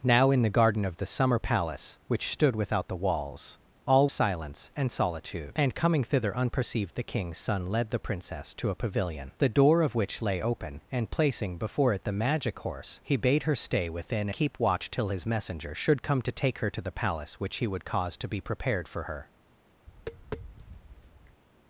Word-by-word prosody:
Now 130 +2 +7
in 135 -2 +4
the 110 - +3
garden 110 0 +4
of 95 -3 -4
the 100 - -4
summer 125 +5 +5
palace 105 -9 -1
which - - 0
stood 140 -6 +3
without 100 -3 -1
the - - -5
walls 85 -7 -3 0.3
all 135 +2 +7
silence 80 - 0
and 135 -4 -1
solitude, 80 -5 -2
and 140 -4 +2
coming 165 -5 +3
thither 115 -5 0
unperceived 120 -5 -1
the 125 - -3
King's 90 -10 -4
son 95 -4 0
led 110 +3 -1
the - - -1
princess 95 -5 -5
to - - -2
a - - -2
pavilion, 75 -7 -4
the 140 - +3
door 140 +8 +6
of 155 -6 +1
which 110 -3 -1
lay 100 -5 -1
open, 80 -11 -4
and 120 -4 -2
placing 120 - +1
before 125 - +1
it 95 - -5
the 105 - -3
magic 125 +9 0
horse - - -5
he 140 - +1
bade 130 +5 +3
her 155 -2 +1
stay 90 -7 +1
within 100 +6 -4
keep 145 +7 -2
watch 90 -5 +1
till 110 -5 -1
his 95 0 -4
messenger 95 -10 -1
should 150 - +2
come 140 -3 +1
to 125 - -3
take 130 -2 -1
her - - 0
to - - -7
the - - -6
palace 80 0 -3
which 100 -1 -3
he 120 - -1
would 95 -4 -6
cause - - -1
to - - -6
be - - -4
prepared - - -3
for - - -7
her. - - -9
110 Hz, 195 wpm, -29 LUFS, 90-130 Hz, 0.3 s, Now